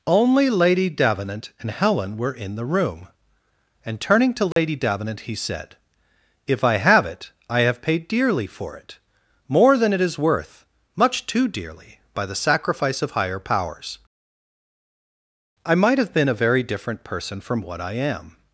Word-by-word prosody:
Only 250 +10 +5
Lady 185 -3 +3
Davenant 105 - -2
and 115 - -7
Helen 110 - -1
were 125 +4 -3
in 105 -5 -10
the 115 +2 -6
room, 125 - -2 0.8
and 110 -2 -8
turning 240 +5 +4
to 225 -4 -1
Lady 165 -2 -1
Davenant 110 -4 -3
he 115 - -8
said, - - -7 0.7
"If - - -1
I - - +4
have - - +6
it, - - -12 0.2
I 120 +1 +1
have 120 0 +1
paid 165 +1 -1
dearly 255 +4 0
for - - -11
it, - - -19 0.5
more 270 +2 +6
than 225 -4 +2
it 190 - 0
is 175 -3 0
worth, 155 +1 -2 0.3
much 255 0 +2
too 250 +2 0
dearly, 85 - -12
by - - -4
the - - -5
sacrifice - - 0
of - - -3
higher 95 0 -2
powers; - - -4 1.7
I 165 - +3
might 210 +10 +4
have 240 -9 0
been 150 -4 +3
a 115 -2 -1
very 125 +2 +3
different 105 0 -7
person 95 +3 -8
from 125 -2 -4
what 85 -3 -10
I 90 +4 -7
am." 115 - -5
130 Hz, 170 wpm, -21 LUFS, -, 1.7 s, have